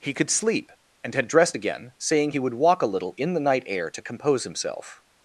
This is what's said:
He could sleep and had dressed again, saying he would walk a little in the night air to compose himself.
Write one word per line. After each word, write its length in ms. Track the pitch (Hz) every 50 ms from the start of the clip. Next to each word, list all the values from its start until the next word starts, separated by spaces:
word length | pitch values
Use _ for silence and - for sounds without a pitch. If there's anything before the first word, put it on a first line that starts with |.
He 120 | - 147 131
could 160 | - 151 -
sleep 420 | - - 214 226 208 131 - - - _ _ _ _ _ -
and 120 | 123 -
had 120 | 131 127
dressed 300 | 104 - 160 175 - -
again, 360 | 113 98 95 71 65 113 123 _
saying 340 | _ - - 160 151 147 147
he 100 | 139 143
would 160 | 127 131 120
walk 280 | 117 147 170 180 180
a 40 | 147
little 280 | 113 95 92 90 92 -
in 180 | - 131 175 180
the 60 | 160
night 240 | 143 143 131 127 -
air 240 | - 98 92 85 80
to 120 | - -
compose 420 | - - 120 117 - 151 139 120 -
himself. 580 | 92 80 - - - - - - - - - _ _ _ _